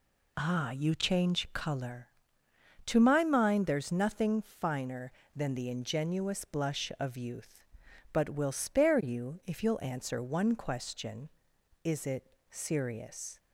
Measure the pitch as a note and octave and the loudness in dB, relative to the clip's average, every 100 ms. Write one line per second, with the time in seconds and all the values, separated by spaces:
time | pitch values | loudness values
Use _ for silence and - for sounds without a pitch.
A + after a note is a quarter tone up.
0 | _ _ _ - D3+ F3 C3+ C3 D3+ D#3+ | _ _ _ -4 0 0 -2 0 0 0
1 | - F3+ F3+ F3 - - - C3+ B2 B2 | 2 2 2 0 -4 -6 -4 -4 -4 -10
2 | A#2+ _ _ _ _ _ _ - - A#3 | -16 _ _ _ _ _ _ -14 2 6
3 | A#3+ D4+ E4 C4+ G#3+ G#3 F3+ C#3+ - F3 | 8 8 6 4 4 4 2 0 0 0
4 | G#3 - A3 A3 - - E3+ C#3+ B2+ B2+ | 0 2 0 0 -4 -4 -2 0 -4 -6
5 | B2+ - _ C#3 C#3+ B2+ B2 B2 B2 D#3 | -10 -14 _ -4 -2 0 -2 -4 -2 -2
6 | D#3+ F#3 G3 G3 - D3 C#3 C#3 - - | 0 0 -2 -4 -4 -2 -2 -2 -6 -4
7 | C#3 B2 A#2+ A#2+ - - _ - - - | -4 -4 -8 -8 -12 -20 _ -20 -20 -20
8 | - D#3+ D3+ D3 C#3+ - - C4 D#4 D4 | -2 0 0 0 -2 -2 0 4 6 4
9 | C#3 A#2+ B2 E3+ - - A3 A3+ C3 B2+ | 0 -4 -6 -8 -10 -2 0 0 -4 -6
10 | - A#2+ B2 D#3+ G#3+ A#3 - B2 - - | -4 -4 -2 0 2 0 -2 -6 -6 -10
11 | A2 A2 D3 _ _ _ _ _ E3 D3+ | -10 -10 -14 _ _ _ _ _ -2 -2
12 | C#3 C3 _ _ _ - - D3+ B2+ A2+ | -2 -6 _ _ _ -12 -2 -2 0 -6
13 | A#2 - - - _ | -10 -12 -12 -14 _